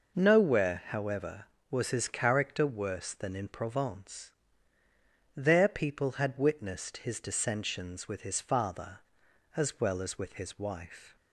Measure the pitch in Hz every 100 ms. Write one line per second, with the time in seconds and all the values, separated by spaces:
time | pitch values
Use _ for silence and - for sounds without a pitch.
0 | _ - 190 220 180 113 92 87 - 110
1 | 104 101 87 95 - _ _ 127 - 123
2 | - - 120 135 139 - 151 110 98 92
3 | - - 98 95 98 - 117 123 135 95
4 | - - - _ _ _ _ _ _ _
5 | _ _ _ - 139 170 202 - 151 -
6 | 139 - 139 127 147 151 101 92 - -
7 | 123 110 - - - 107 101 - 90 90
8 | - 101 98 - - 131 101 85 87 95
9 | _ _ _ _ _ - 143 - 104 92
10 | 92 - 95 - 92 - 101 90 85 -
11 | - _ _